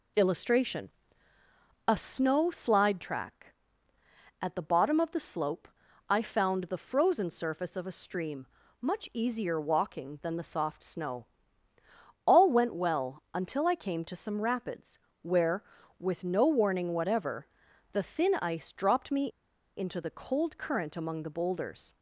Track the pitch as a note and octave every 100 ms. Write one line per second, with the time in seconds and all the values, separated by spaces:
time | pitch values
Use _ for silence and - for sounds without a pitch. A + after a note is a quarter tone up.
0 | _ G#3+ F#3 F3 - B3 B3 D3+ G2+ _
1 | _ _ _ _ _ _ _ _ - G#3+
2 | - - C4 C#4+ E4+ - - G3+ G#3 F#3
3 | - C3+ F#2 _ - _ _ _ _ _
4 | _ _ - _ B3+ - D#3 E3+ A3 D#4
5 | E4 - - F3 D3 E3+ - _ _ _
6 | _ G#3 G#3+ A3 F#3+ F#3+ F3 F3+ - C4
7 | F4+ C#4+ F3+ - E3 D3+ F3+ F#3 F3+ -
8 | - F3+ D#3+ C#3 B2+ _ _ _ B3 G#4
9 | - B3 A#3+ A3+ F#3 D#3+ D3+ D#3 G3+ -
10 | C#3 D3 E3+ E3+ E3 E3 D#3 - - -
11 | D3+ B2 A2+ _ _ _ _ _ _ -
12 | - _ - D4 F#4+ A#3+ A#3+ E3+ F3 D#3
13 | C3 C3+ _ F#3 F#3 C4+ E4 F4 G3+ E3
14 | E3 F3 - G#3 A3 B3 - A#2 - -
15 | _ _ E3+ F3+ E3 F#3+ _ - - _
16 | F3+ F3 F3+ F#3 D4 C#4+ G3+ F#3 F3 E3+
17 | E3+ A3+ D3+ A#2 - _ _ _ _ G#3+
18 | - - F#4 F#4+ E3+ E3 - - G3 B3
19 | - C#4 C#4 _ _ _ _ - F#3 F3+
20 | D#3+ - - C4+ D#4+ - - B3 D3+ E3+
21 | D#3+ D#3+ D#3 D3+ F3+ F3 A#2 - - _